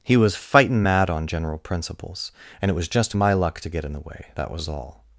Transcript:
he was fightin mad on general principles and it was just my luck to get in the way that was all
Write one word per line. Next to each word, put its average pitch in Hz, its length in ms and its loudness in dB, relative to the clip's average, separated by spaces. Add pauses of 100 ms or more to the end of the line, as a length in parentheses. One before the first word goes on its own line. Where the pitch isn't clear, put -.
he 127 140 4
was 107 180 4
fightin 123 480 4
mad 95 280 4
on 80 180 -2
general 80 300 -4
principles 87 760 -10 (300)
and 98 80 2
it 92 40 0
was 85 140 -2
just 113 280 0
my 101 200 2
luck 90 280 0
to - 80 -12
get 82 160 -6
in 71 80 -8
the 73 80 -8
way - 340 -16
that - 160 -6
was 80 160 -8
all 69 380 -10 (140)